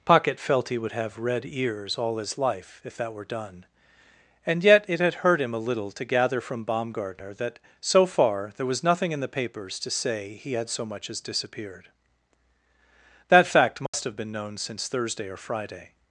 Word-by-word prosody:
Pocket 165 Hz, -2 st, +6 dB
felt 130 Hz, -5 st, +1 dB
he 125 Hz, -2 st, -2 dB
would 110 Hz, -1 st, -6 dB
have 115 Hz, -1 st, -5 dB
red 120 Hz, 0 st, -2 dB
ears 110 Hz, -7 st, -3 dB
all 115 Hz, -2 st, -2 dB
his 105 Hz, +1 st, -5 dB
life 125 Hz, -10 st, -3 dB
if -, -, -13 dB
that 115 Hz, -2 st, -5 dB
were 105 Hz, -1 st, -11 dB
done; 100 Hz, -5 st, -9 dB, 0.8 s
and 165 Hz, +1 st, +1 dB
yet 210 Hz, 0 st, +10 dB
it 170 Hz, -2 st, -1 dB
had 175 Hz, -1 st, +2 dB
hurt 180 Hz, -3 st, +5 dB
him 125 Hz, -4 st, -2 dB
a 115 Hz, -, -3 dB
little 110 Hz, -4 st, -4 dB
to 115 Hz, -, -8 dB
gather 125 Hz, 0 st, +2 dB
from 120 Hz, -3 st, -8 dB
Baumgartner 105 Hz, -4 st, -5 dB
that 120 Hz, +3 st, -6 dB, 0.2 s
so 190 Hz, -1 st, +6 dB
far 105 Hz, -, +2 dB
there 135 Hz, -, -3 dB
was 130 Hz, -1 st, -2 dB
nothing 175 Hz, +1 st, +3 dB
in 150 Hz, -, -3 dB
the 130 Hz, -, -3 dB
papers 120 Hz, -8 st, -6 dB
to -, -, -6 dB
say 105 Hz, -1 st, -3 dB
he 140 Hz, -, -7 dB
had 115 Hz, -1 st, -3 dB
so 120 Hz, -, -3 dB
much 100 Hz, -2 st, -9 dB
as -, -, -6 dB
disappeared. -, -, -6 dB, 1.4 s
That 180 Hz, -1 st, +10 dB
fact 175 Hz, -1 st, +5 dB
must 145 Hz, +1 st, -4 dB
have 110 Hz, -, -6 dB
been 110 Hz, 0 st, -8 dB
known 105 Hz, -1 st, -8 dB
since 105 Hz, 0 st, -4 dB
Thursday 115 Hz, -6 st, -4 dB
or 95 Hz, -, -11 dB
Friday. 95 Hz, -7 st, -8 dB
115 Hz, 200 wpm, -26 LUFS, 105-135 Hz, 1.4 s, yet